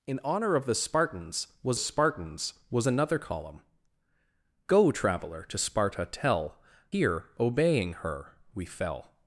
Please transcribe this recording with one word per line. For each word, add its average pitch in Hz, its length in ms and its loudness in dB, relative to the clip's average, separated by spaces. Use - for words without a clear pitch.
In 135 160 -4
honor 190 320 0
of 135 100 2
the 120 80 0
Spartans 101 720 -2
was 123 180 0
Spartans 90 760 -2
was 120 180 0
another 143 320 2
column 76 440 -8
"Go, 190 240 8
traveler, 85 540 -2
to - 120 -10
Sparta 98 480 0
tell 85 560 -2
Here, 104 320 0
obeying 120 540 2
her, 73 460 -8
we 92 100 -4
fell." 78 480 -8